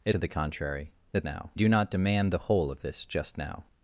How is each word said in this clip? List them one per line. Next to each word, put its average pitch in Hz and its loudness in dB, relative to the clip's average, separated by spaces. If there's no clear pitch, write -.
It 95 2
to 92 2
the 85 0
contrary, 73 -4
that - 0
now - -8
do 107 2
not 107 4
demand 98 4
the 87 0
whole 85 2
of 69 -8
this - -8
just - -4
now. - -8